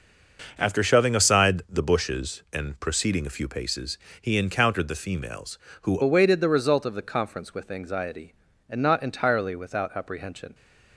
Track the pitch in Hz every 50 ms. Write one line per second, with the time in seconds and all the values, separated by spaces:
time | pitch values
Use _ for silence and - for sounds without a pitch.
0 | _ _ _ _ _ _ _ - - - - - - 107 - 107 104 - - 120
1 | 120 123 117 107 - - 104 98 98 95 92 87 - _ 95 92 76 76 87 87
2 | - - 65 64 67 69 - - _ _ - 78 76 71 69 _ - 80 78 -
3 | - 110 95 87 73 69 - - 73 67 - - 62 - - - 64 - - _
4 | _ - - - _ 120 110 104 98 95 - - 120 117 107 - 82 73 - -
5 | - 98 95 78 67 58 57 50 - - - _ _ - - - - 104 95 -
6 | 139 135 151 180 196 190 190 165 170 165 156 143 120 143 147 139 - 127 101 104
7 | - - - 123 110 - - 90 85 - _ 95 87 - 98 92 92 80 95 95
8 | 90 87 80 78 80 90 _ _ _ _ _ _ _ _ 110 120 135 151 165 -
9 | 139 127 - - - 127 120 110 98 95 90 87 90 90 - 107 95 92 - 98
10 | 92 - 92 87 87 95 87 - - - - _ _ _ _ _ _ _ _